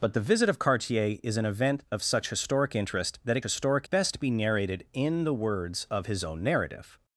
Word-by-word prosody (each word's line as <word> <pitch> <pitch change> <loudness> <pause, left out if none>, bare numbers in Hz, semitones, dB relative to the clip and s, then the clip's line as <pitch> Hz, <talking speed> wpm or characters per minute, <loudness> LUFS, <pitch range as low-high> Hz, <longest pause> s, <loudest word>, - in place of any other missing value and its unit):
But 110 -3 0
the - - +3
visit 220 - +4
of 200 - +2
Cartier 110 -6 +1
is 115 -3 -3
an 115 - +1
event 130 +7 0
of 105 - -3
such - - +1
historic 140 -2 +1
interest 105 -3 -2
that 115 - +1
it 125 - -4
historic 140 +5 +1
best 190 0 +2
be 140 -4 0
narrated 105 -5 0
in 160 +5 0
the 155 - +1
words 105 -6 -2
of 100 - -2
his 100 -3 -2
own 80 -1 -7
narrative. - - -2
115 Hz, 210 wpm, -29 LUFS, 105-140 Hz, -, visit